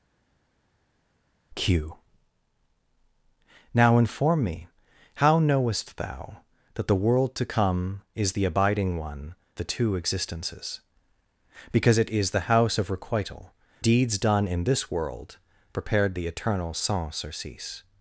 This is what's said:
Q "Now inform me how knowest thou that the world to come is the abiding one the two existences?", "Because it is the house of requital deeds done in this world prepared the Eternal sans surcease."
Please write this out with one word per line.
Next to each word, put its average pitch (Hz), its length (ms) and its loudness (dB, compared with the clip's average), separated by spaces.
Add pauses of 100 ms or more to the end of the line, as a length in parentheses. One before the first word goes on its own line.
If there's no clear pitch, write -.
(1500)
Q - 420 0 (1800)
"Now 120 240 8
inform 139 440 2
me 85 240 -4 (480)
how 151 220 4
knowest 139 600 0
thou - 440 -10 (320)
that - 140 -4
the 104 80 6
world 120 400 2
to 123 100 -2
come 95 560 0 (140)
is 101 180 -2
the 98 120 0
abiding 98 520 2
one 76 380 -8 (220)
the 87 80 -4
two 107 320 -2
existences?", - 840 -6 (880)
"Because 117 260 4
it 110 140 0
is 101 220 -2
the 95 200 -2
house 113 240 4
of 104 140 -2
requital - 640 -6 (240)
deeds 117 400 2
done 104 280 2
in 87 180 -2
this 131 260 -2
world 71 480 -6 (340)
prepared 101 400 0
the 87 140 -6
Eternal 87 480 -4
sans 85 420 -4
surcease." - 680 -12 (160)